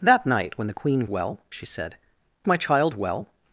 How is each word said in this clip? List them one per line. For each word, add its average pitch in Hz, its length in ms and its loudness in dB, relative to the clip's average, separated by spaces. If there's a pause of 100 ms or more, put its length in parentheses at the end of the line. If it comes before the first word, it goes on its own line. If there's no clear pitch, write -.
That 247 220 4
night 107 320 0
when 110 80 -4
the 104 80 -6
Queen 135 340 0
well 98 440 -4
she - 160 -14
said: - 320 -8 (480)
'My 180 80 4
child 151 400 2
well? 101 380 -4 (200)